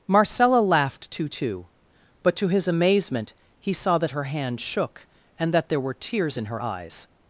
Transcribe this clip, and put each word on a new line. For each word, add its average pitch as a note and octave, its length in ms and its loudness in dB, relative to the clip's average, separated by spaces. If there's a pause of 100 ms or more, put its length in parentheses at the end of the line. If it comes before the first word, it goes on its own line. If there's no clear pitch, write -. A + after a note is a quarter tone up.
Marcella A#3+ 540 4
laughed D#3+ 500 2
too D3+ 180 -4
too; G2 400 -6 (560)
but F3+ 140 4
to G3+ 100 0
his F3+ 220 2
amazement E3+ 680 0 (240)
he G3 140 -4
saw E3+ 240 0
that D#3 180 -2
her C#3+ 80 -2
hand C3+ 380 -4
shook, - 480 -6 (280)
and E3 160 -2
that D#3+ 140 2
there D3 140 0
were C3 140 -4
tears E3+ 420 -4
in A#2 80 -4
her G#2+ 180 -6
eyes. F#2 480 -8 (220)